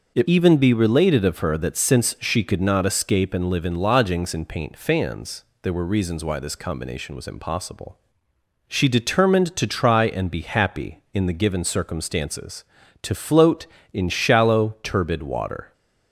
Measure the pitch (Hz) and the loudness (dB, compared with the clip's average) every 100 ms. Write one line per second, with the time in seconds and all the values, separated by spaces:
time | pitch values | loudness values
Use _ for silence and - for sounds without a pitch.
0 | _ 127 120 180 175 151 135 113 113 127 | _ 0 2 6 6 6 6 6 4 4
1 | 190 135 95 85 82 78 80 - - 127 | 4 4 2 0 -2 -2 -4 -4 2 2
2 | - - - 123 98 87 98 98 92 - | 2 -6 -2 -2 -2 -2 0 0 0 -4
3 | - 98 95 92 90 90 87 85 101 127 | -2 0 0 -2 -2 -2 -4 -2 0 2
4 | 104 87 87 80 80 82 78 - - 160 | 2 -2 -4 -6 -8 -8 -8 -6 -2 -2
5 | 80 52 57 - _ _ 95 85 87 107 | -2 -8 -12 -16 _ _ -6 -4 -2 -2
6 | 87 80 80 73 71 - - 69 64 62 | -2 -4 -6 -6 -6 -8 -8 -8 -8 -10
7 | - 67 - 50 - 85 - - - - | -10 -12 -12 -12 -8 -8 -8 -14 -18 -18
8 | _ _ _ _ _ _ _ - 139 120 | _ _ _ _ _ _ _ 0 2 2
9 | - - 190 190 180 - 98 - 123 113 | 0 2 4 4 2 -2 -4 0 2 4
10 | 113 - 92 82 - 117 98 80 55 - | 2 -2 -4 -6 -4 0 0 -2 -10 -12
11 | _ 101 90 82 107 90 85 98 85 82 | _ -2 -2 0 -2 0 -2 -4 -4 -6
12 | - 87 73 - - - _ _ _ _ | -4 -4 -4 -8 -12 -18 _ _ _ _
13 | - 104 - 156 165 - - - _ 104 | -6 -6 2 6 6 4 -8 -20 _ -4
14 | 90 - - 117 113 110 110 110 - 104 | -2 -2 2 4 6 4 0 -4 -4 -2
15 | 82 80 71 60 52 - - _ _ _ | -2 -4 -4 -6 -6 -10 -14 _ _ _
16 | _ | _